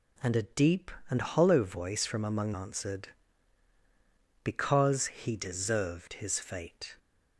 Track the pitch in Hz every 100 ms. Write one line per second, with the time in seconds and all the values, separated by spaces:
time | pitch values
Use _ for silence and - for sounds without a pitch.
0 | _ _ 123 117 104 - 147 185 - -
1 | - 127 - - 180 160 92 87 90 104
2 | - 113 107 107 107 98 98 107 101 98
3 | - - _ _ _ _ _ _ _ _
4 | _ _ _ _ - - - 139 139 135
5 | - - 123 107 98 90 98 113 92 85
6 | - - 101 - - 92 85 _ - -
7 | _ _ _